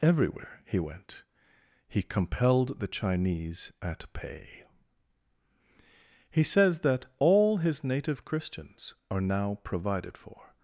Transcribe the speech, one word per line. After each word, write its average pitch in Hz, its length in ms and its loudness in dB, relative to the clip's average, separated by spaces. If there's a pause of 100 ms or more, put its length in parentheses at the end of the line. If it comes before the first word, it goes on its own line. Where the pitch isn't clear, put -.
Everywhere 151 640 2
he - 140 0
went 80 440 -8 (680)
he 104 100 0
compelled 127 800 0
the 101 80 -4
Chinese 90 920 -2
at 85 320 -6
pay. - 500 -12 (1700)
He 156 120 2
says 185 380 4
that 131 280 0 (120)
all 208 380 4
his 160 260 -2
native 135 400 -2
Christians - 680 -8 (180)
are 95 80 0
now 98 360 0
provided 92 600 -4
for. - 380 -20 (100)